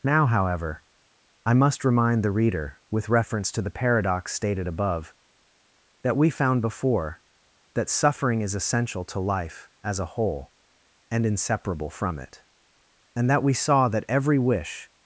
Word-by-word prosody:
Now, 150 +3 +5
however, 90 - -1 0.6
I 115 - +4
must 140 +2 +4
remind 120 -3 +3
the 105 - +1
reader, 95 -10 -1
with 110 0 -3
reference 110 -3 +1
to - - -2
the 100 - -5
paradox 105 -7 0
stated 100 -4 -2
above, 85 -3 -3 0.9
that 125 +1 0
we 155 +3 +6
found 130 -4 +1
before 110 -8 -2 0.5
that - - -1
suffering 130 -6 +2
is 100 -1 -3
essential 100 0 -1
to 100 - -7
life 95 -4 -4
as 105 -2 -3
a 95 - -4
whole, - - -4 0.6
and 115 0 0
inseparable 100 -7 -2
from 90 -6 -4
it. 65 -2 -16 0.7
And 120 +1 +1
that 145 0 +4
we 140 -1 +4
saw 130 0 +4
that 110 -1 -2
every 140 +3 +3
wish 125 - -2
110 Hz, 150 wpm, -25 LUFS, 95-125 Hz, 0.9 s, we